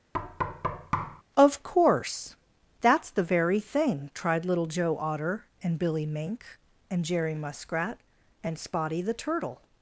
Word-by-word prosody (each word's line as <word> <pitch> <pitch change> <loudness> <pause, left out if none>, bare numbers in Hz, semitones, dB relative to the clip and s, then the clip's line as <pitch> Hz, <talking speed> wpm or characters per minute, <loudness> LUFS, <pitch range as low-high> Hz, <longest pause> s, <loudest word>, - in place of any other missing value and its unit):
"Of 280 0 +8
course! 355 -2 +3 0.5
That's 250 +6 +6
the 200 - +1
very 175 +3 +3
thing!" 215 - -1
tried 165 -1 0
Little 175 -2 +1
Joe 165 -1 0
Otter 155 +6 -3 0.2
and 170 -3 -1
Billy 160 -3 0
Mink 155 +9 -5 0.5
and 175 -2 0
Jerry 165 -1 0
Muskrat 155 +2 -4 0.5
and 160 -1 -4
Spotty 160 0 -2
the 225 +5 -2
Turtle. 320 +7 -4
170 Hz, 120 wpm, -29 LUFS, 160-210 Hz, 0.5 s, Of